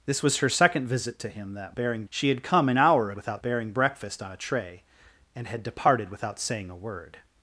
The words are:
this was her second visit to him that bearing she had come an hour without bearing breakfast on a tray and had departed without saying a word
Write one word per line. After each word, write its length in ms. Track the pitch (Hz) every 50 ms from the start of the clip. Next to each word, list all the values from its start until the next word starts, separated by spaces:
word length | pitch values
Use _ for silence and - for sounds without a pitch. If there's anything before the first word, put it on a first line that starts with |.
| _
this 180 | - 139 - -
was 140 | 143 139
her 120 | - 147 127
second 380 | - - 175 175 - 151 131
visit 320 | 117 123 123 - 123 - -
to 100 | - 107
him 240 | - 104 101 98 101
that 240 | 101 98 90 -
bearing 300 | 123 120 120 117 110 104 -
she 200 | - - - 139
had 140 | 135 123 -
come 260 | - 185 180 147 131
an 80 | 123
hour 340 | 127 143 165 165 131 110 101 101
without 280 | 101 - - 104 101
bearing 300 | - 123 123 120 113 110
breakfast 520 | 101 127 131 139 - - - 101 - - 107
on 80 | 92
a 60 | 95
tray 460 | - - - 139 123 98 87 87 90 _ _ _ _ - - _ _ _ _ _
and 120 | - 120
had 160 | - 120 110 101
departed 480 | 113 - - - - 135 117 104 92
without 280 | 101 - - 107 101 -
saying 300 | - - 123 107 95 90
a 80 | 90
word 420 | 87 95 113 101 87 82 82 - - - _ _ _